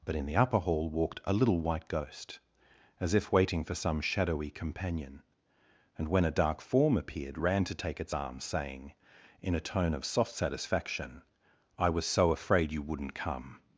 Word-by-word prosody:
But - - -3
in 75 -3 -2
the 75 - -5
upper 125 0 +5
hall 80 -3 0
walked 80 +1 -2
a 100 - +1
little 105 -4 +4
white 80 -1 -2
ghost - - -6 0.6
as - - -1
if - - +3
waiting 95 -3 +4
for - - -5
some 80 -1 -1
shadowy 75 -2 0
companion, 80 -4 -6 0.7
and 80 - -3
when 95 +2 +4
a 80 - +2
dark 80 0 +1
form 140 +3 +4
appeared 70 -3 -7
ran 90 +4 +3
to - - -5
take - - -5
its - - -6
arm, 70 -2 -4
saying, 70 0 -5 0.5
in 90 -2 0
a 80 - -1
tone 85 0 0
of 70 -4 -5
soft - - +1
satisfaction, - - -3 0.6
"I 90 - +4
was 85 0 0
so 90 -1 +5
afraid 80 -1 +2
you 75 - -3
wouldn't 70 -2 -6
come!" 65 0 -6
80 Hz, 185 wpm, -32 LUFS, 75-90 Hz, 0.7 s, upper